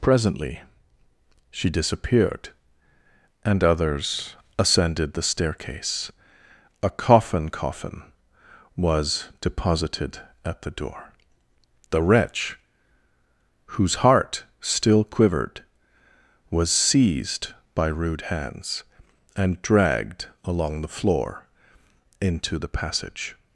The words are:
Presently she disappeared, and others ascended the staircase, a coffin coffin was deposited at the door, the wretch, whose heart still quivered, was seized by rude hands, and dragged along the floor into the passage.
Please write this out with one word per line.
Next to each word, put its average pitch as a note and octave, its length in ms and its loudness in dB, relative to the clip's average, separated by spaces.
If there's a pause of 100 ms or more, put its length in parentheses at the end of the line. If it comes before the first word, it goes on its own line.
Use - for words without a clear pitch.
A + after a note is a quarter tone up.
Presently G2+ 600 2 (880)
she - 180 -2
disappeared, - 800 0 (960)
and G2 180 2
others D#2+ 720 0 (220)
ascended E2 560 2
the E2 80 -4
staircase, - 920 -6 (680)
a - 80 0
coffin F#2 600 4
coffin - 520 -8 (760)
was D#2 500 0 (160)
deposited E2 760 -2 (260)
at - 200 -8
the D2 80 -8
door, - 420 -12 (760)
the E2 100 2
wretch, - 560 2 (1200)
whose F#2 180 2
heart - 500 2 (140)
still - 440 2
quivered, E2+ 600 0 (840)
was E2 220 0
seized - 840 2 (220)
by E2 100 2
rude D#2+ 360 -2
hands, - 600 -8 (520)
and F#2 260 0
dragged C2+ 680 2 (160)
along D#2 380 -4
the D#2+ 140 -10
floor C#2+ 500 -2 (760)
into E2+ 380 -2
the D2+ 120 -8
passage. - 680 -8 (200)